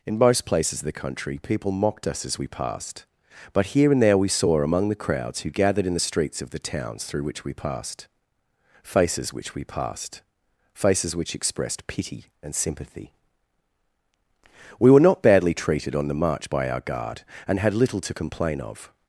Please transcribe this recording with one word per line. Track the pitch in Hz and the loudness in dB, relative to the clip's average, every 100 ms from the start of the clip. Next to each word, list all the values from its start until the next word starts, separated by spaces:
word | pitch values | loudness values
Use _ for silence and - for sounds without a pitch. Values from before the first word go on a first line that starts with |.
In | - 110 | -6 4
most | 123 123 | 4 4
places | - 85 78 69 | 0 0 0 -4
of | |
the | 73 | -8
country | - 67 65 69 71 | -8 -10 -8 -8 -10
people | - 110 101 | -4 -4 -2
mocked | 95 107 - - | 0 -2 -2 -8
us | - | -6
as | 64 - | -8 -8
we | 67 | -8
passed; | - 64 50 - - _ _ _ - - | -6 -6 -6 -12 -16 _ _ _ -20 -2
but | - 95 | 0 2
here | 139 147 | 4 4
and | 135 | 6
there | 110 98 | 6 6
we | 98 | 2
saw | - 90 78 | 0 2 2
among | 73 87 104 | 2 0 0
the | |
crowds | 104 - 69 60 - | -2 -2 -4 -4 -8
who | 80 | -8
gathered | 85 98 98 | 0 2 2
in | 92 | 0
the | 85 | -2
streets | - - 71 - | -2 -2 -2 -6
of | 65 | -10
the | 76 | -10
towns | - 78 58 55 | -8 -6 -8 -10
through | - 76 | -8 -6
which | 71 - | -6 -6
we | 69 | -10
passed, | 65 76 62 - - - _ _ _ _ _ _ _ | -8 -8 -6 -10 -14 -18 _ _ _ _ _ _ _
faces | - 98 87 - 62 | -2 2 2 0 -8
which | 64 - | -10 -10
we | 71 | -10
passed, | - - 62 50 - - _ _ _ _ _ | -8 -6 -6 -8 -14 -16 _ _ _ _ _
faces | - 101 95 85 85 | 0 2 2 0 -6
which | 80 | -6
expressed | - - - 60 - - | -4 -6 -4 -6 -6 -8
pity | - - 57 - _ | -8 -8 -12 -18 _
and | 73 | -10
sympathy | 73 - 73 76 - - _ _ _ _ _ _ _ _ _ _ _ _ _ _ - - - | -4 -4 -6 -12 -14 -18 _ _ _ _ _ _ _ _ _ _ _ _ _ _ -20 -20 4
"We | 123 | 8
were | 139 | 10
not | 175 - | 8 6
badly | 120 98 87 | 6 6 4
treated | 82 - 76 69 | 0 -2 -2 -2
on | 69 71 | -4 -2
the | |
march | 73 82 71 - | 0 -2 -2 -4
by | 71 65 | -4 -2
our | 64 | -4
guard, | - 62 57 57 _ - - | -6 -6 -8 -10 _ -14 -4
and | 95 | 0
had | 107 | 0
little | 104 127 101 | 2 2 0
to | - | -6
complain | - 78 - 85 71 | -6 -6 -2 -2 -2
of. | 57 53 - _ | -8 -14 -20 _